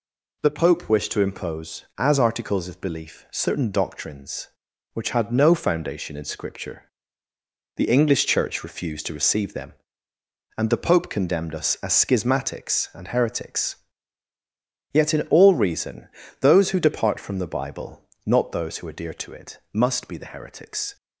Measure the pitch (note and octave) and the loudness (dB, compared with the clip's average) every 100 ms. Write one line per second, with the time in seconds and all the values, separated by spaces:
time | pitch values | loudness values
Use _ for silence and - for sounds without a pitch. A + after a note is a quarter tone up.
0 | _ _ _ _ D3+ D3 F3 F3 - G#2+ | _ _ _ _ -2 4 4 4 4 0
1 | - G#2+ G2 - F2+ D#2+ D#2+ - _ - | 2 0 0 0 -4 -4 -8 -14 _ -2
2 | B2+ C#3 A#2 - A2 G2 F2 E2+ F#2 D#2+ | 2 4 2 0 -2 -2 -2 -6 -6 -6
3 | D#2+ - _ - - D3 A#2 G2 F#2 - | -10 -18 _ -4 -2 0 0 0 -2 -4
4 | - D2 C2+ - - _ _ _ _ - | -12 -12 -12 -14 -14 _ _ _ _ -8
5 | - B2 A2 B2 D3+ F3 - E2 C#2+ D2+ | -2 -2 0 4 4 4 2 -2 -4 -8
6 | - D2 D2 - - - - - _ _ | -8 -8 -8 -8 -10 -10 -12 -12 _ _
7 | _ _ _ _ _ _ _ - C#3 B2+ | _ _ _ _ _ _ _ -4 2 4
8 | D3+ C#3 - - D2+ - D#2+ - E2+ D#2 | 4 2 2 0 0 -6 -10 -6 -6 -6
9 | - D2+ - G#2+ G2 - C2+ - _ _ | -8 -2 0 0 -2 -6 -10 -18 _ _
10 | _ _ _ _ _ - A2 A2+ - F3 | _ _ _ _ _ -4 0 0 4 2
11 | - G#2+ F2 E2 E2 D#2 - - F#2+ - | 2 -4 -2 -2 -4 -6 -6 -4 -2 0
12 | - A#2+ A2+ C3 - E2+ - - - - | 2 2 2 0 -2 -10 -6 -6 -6 -12
13 | F#2+ B2 A#2 - - - - - _ _ | -4 0 0 -2 -8 -6 -6 -10 _ _
14 | _ _ _ _ _ _ _ _ _ D#3 | _ _ _ _ _ _ _ _ _ 2
15 | D3 D3+ - D#3+ G3 E3 F#2+ D#2+ - B1+ | 2 0 2 8 8 6 2 0 -6 -12
16 | - - - _ C#3 F3+ F#3+ F#3 D3+ - | -18 -20 -20 _ 6 6 4 2 2 2
17 | A2 - - F#2+ E2+ D2 C#2 - A#1+ - | 0 0 -6 -4 -4 -4 -4 -8 -10 -12
18 | _ _ - B2 - F#2 E2 - E2 D2+ | _ _ 2 2 2 -4 -4 -6 -10 -8
19 | E2 D#2 - C#2 - - _ G#2 B2 - | -10 -8 -14 -14 -18 -20 _ 0 0 0
20 | - E2 - C#2 A1+ - - - - - | -8 -12 -10 -12 -14 -16 -12 -10 -10 -12
21 | _ _ | _ _